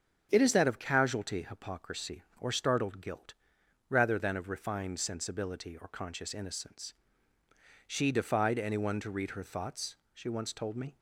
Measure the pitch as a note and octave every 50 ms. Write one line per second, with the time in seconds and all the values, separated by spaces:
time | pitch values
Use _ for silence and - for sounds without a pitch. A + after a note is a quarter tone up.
0 | _ _ _ _ _ _ - G#3+ C4+ B3 - F#3+ D#3 C3+ A#2 - - - C#3 C3
1 | C3+ B2+ B2 A2 G#2 - G#2 F2+ E2 - G2 - - G2+ F#2 F2 - - F2+ -
2 | - - E2 - _ _ _ - - B2 A#2+ - - C3+ B2+ A#2+ A2 G2 F#2 F#2+
3 | F#2 G2+ E2 - _ - - _ _ _ _ _ _ _ _ _ _ _ C3 B2+
4 | A#2+ A2+ A2+ G#2 - G2 F#2+ F#2 F2 G2 G2 - - A2+ G#2+ G2 F#2+ F#2 F2+ F2
5 | - - F#2+ E2+ - - F2+ G#2 G2+ F#2 F2+ E2+ - F2+ E2+ D#2+ E2 - - -
6 | G2+ F2 F2 - F#2 - - G#2 G2+ F2+ - - - - - - - - - _
7 | _ _ _ _ _ _ _ _ _ _ _ _ _ - - - _ _ - -
8 | C#3+ C#3 C3 A#2 G#2 - B2 G#2+ G#2+ A2 A#2+ A#2+ G#2 G#2+ G#2+ G#2 G#2 G#2 G2+ G#2
9 | G#2 A2 G2 G2 G2 - - G2+ F2+ - - F#2+ F2+ B2 - - - - - _
10 | _ _ _ - - B2 A2+ A2+ A2 - - - A#2 A2 G#2+ B2 C3 C#3+ - _